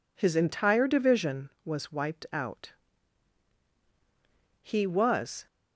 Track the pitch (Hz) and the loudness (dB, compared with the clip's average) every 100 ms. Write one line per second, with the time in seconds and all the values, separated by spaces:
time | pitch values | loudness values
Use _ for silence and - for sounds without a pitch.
0 | _ _ 185 160 170 - 208 220 269 285 | _ _ 0 2 0 2 2 4 4 4
1 | 254 240 165 135 139 _ - 147 - 147 | 4 2 0 -6 -10 _ -8 -6 -6 -6
2 | 139 160 - 160 120 - - _ _ _ | -6 -6 -10 -6 -6 -10 -18 _ _ _
3 | _ _ _ _ _ _ _ _ _ _ | _ _ _ _ _ _ _ _ _ _
4 | _ _ _ _ _ _ - 214 196 175 | _ _ _ _ _ _ -4 -2 0 2
5 | 240 151 117 - - _ _ | 2 0 -4 -12 -18 _ _